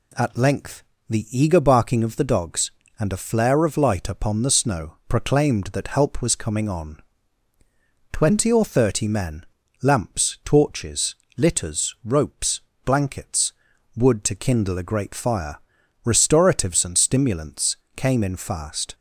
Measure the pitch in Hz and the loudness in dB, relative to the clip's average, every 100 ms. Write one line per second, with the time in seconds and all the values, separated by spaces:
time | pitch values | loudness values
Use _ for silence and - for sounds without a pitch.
0 | _ - 120 117 135 135 - - _ _ | _ -4 -4 2 0 0 -6 -18 _ _
1 | _ 110 - 123 156 170 139 123 - 120 | _ -4 -2 0 4 6 6 4 4 0
2 | 113 - 135 110 82 - - _ _ _ | 0 -2 0 0 -2 -6 -6 _ _ _
3 | 104 95 - 113 120 143 165 151 139 92 | -6 -4 -2 0 2 2 2 2 0 0
4 | - 101 110 107 131 - 123 85 78 - | -4 -4 -2 0 0 0 0 -4 -8 -16
5 | _ 117 - 139 147 110 90 98 - - | _ -2 2 0 2 0 -2 -8 -4 0
6 | 143 - 120 - 113 107 107 90 78 76 | 0 0 -2 -2 -2 -2 -4 -6 -10 -16
7 | _ _ _ _ _ _ _ _ _ _ | _ _ _ _ _ _ _ _ _ _
8 | _ - 156 208 226 233 208 139 107 - | _ 0 2 2 2 2 2 0 0 0
9 | 107 107 87 78 - _ _ _ 131 139 | -4 -4 -6 -10 -18 _ _ _ 2 2
10 | - - - - - 147 - - 78 73 | 0 -4 -4 -6 2 2 2 -4 -10 -6
11 | - - _ - 160 - 85 78 - - | -6 -8 _ 0 0 0 -6 -6 -8 -8
12 | 110 143 131 _ - - _ _ - 139 | -2 0 -2 _ -6 -6 _ _ -2 0
13 | 139 - - - - _ _ _ _ 110 | 0 -6 -8 -4 -4 _ _ _ _ 2
14 | 127 110 - 104 - 123 95 90 87 107 | 2 4 -2 -4 0 0 0 -4 -4 -4
15 | 98 - 123 110 76 76 _ _ _ _ | -4 -6 -4 -2 -6 -12 _ _ _ _
16 | 120 107 - 156 175 139 95 - 90 85 | 0 2 4 6 6 2 -2 -2 -2 0
17 | - 131 139 85 76 - - - _ - | 2 2 2 -2 -8 -4 -4 -4 _ -4
18 | 135 127 95 92 - 90 76 - - - | 0 0 0 -4 -8 -8 -8 -8 -10 -10